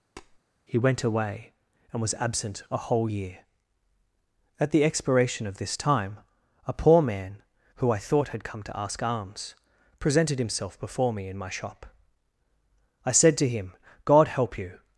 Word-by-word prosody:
He - - 0
went 130 +1 +2
away, 110 -1 -3 0.4
and 115 - -4
was 110 - 0
absent 115 -3 -4
a - - -2
whole 115 -2 -1
year. 95 -4 -8 1.2
At 150 0 0
the 155 -3 +5
expiration 125 -6 +1
of 100 0 -9
this 100 - -4
time, 105 -8 0 0.5
a - - -5
poor 165 +2 +7
man, 100 -5 -6 0.3
who 125 -2 +1
I 110 - -1
thought 145 +7 0
had 115 -3 -9
come 110 -2 -10
to 105 - -9
ask 100 -1 -6
alms, 115 -3 -5 0.5
presented 155 -2 +2
himself 105 -5 -4
before 125 -3 -2
me 95 -2 -8
in 95 +1 -11
my 95 -1 -9
shop. - - -9 1.2
I 125 - -1
said 160 +4 +8
to 145 -4 +3
him, 100 -6 -7 0.3
"God 150 +2 +8
help 125 -7 -3
you." 90 -2 -11
115 Hz, 160 wpm, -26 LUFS, 100-130 Hz, 1.2 s, said